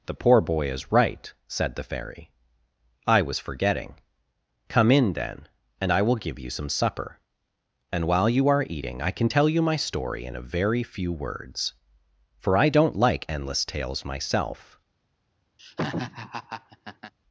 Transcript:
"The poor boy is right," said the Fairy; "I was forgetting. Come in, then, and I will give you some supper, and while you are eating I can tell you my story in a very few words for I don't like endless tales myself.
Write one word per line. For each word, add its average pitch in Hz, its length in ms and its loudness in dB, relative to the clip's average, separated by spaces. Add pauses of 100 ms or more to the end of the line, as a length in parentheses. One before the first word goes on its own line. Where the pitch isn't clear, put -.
"The 82 80 -6
poor 117 280 6
boy 78 300 0
is 67 200 -6
right," 110 420 2 (140)
said 67 280 -4
the 64 80 -8
Fairy; 62 480 -10 (720)
"I 110 160 4
was 69 180 -4
forgetting. 69 560 -2 (720)
Come 113 240 4
in, 123 220 4
then, 55 340 -8 (340)
and 92 100 0
I 92 100 4
will 117 140 2
give 78 240 -6
you 62 100 -10
some 73 200 -6
supper, - 500 -4 (720)
and 82 160 0
while 92 220 4
you 135 180 2
are 143 220 2
eating 64 320 -6
I 87 100 0
can 117 180 0
tell 147 220 4
you 160 120 2
my 160 140 2
story 60 500 -4
in 62 100 -8
a 64 60 -8
very 98 420 0
few 90 280 -4
words 69 600 -6 (640)
for 95 200 2
I 117 120 6
don't 151 260 4
like 104 320 2
endless 69 380 -4
tales 67 400 -6
myself. 69 760 -6 (2500)